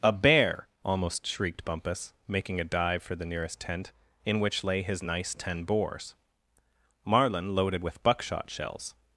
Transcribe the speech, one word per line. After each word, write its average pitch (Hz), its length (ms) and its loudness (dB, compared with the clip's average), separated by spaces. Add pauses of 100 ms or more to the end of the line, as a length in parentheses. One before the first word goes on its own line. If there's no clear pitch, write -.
"A 110 80 8
bear!" 107 560 4 (160)
almost 92 440 0
shrieked - 360 -4
Bumpus, 85 500 -6 (140)
making 95 320 -2
a 85 40 -2
dive 87 400 0
for - 120 -6
the 85 100 -8
nearest 85 340 -6
tent, 90 320 -8 (340)
in 107 140 2
which 104 240 0
lay 95 180 0
his 90 220 -4
nice 87 320 -4
ten 87 280 -6
bores 98 520 -4 (880)
Marlin, 104 500 2
loaded 95 280 2
with 85 220 -6
buckshot - 460 2
shells. - 440 -10 (220)